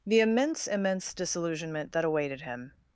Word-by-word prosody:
The 220 +2 +5
immense 250 +8 +3
immense 190 -2 0
disillusionment 165 -3 -3
that 165 0 +1
awaited 145 -4 0
him! 125 -1 -9
170 Hz, 140 wpm, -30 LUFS, 150-200 Hz, -, The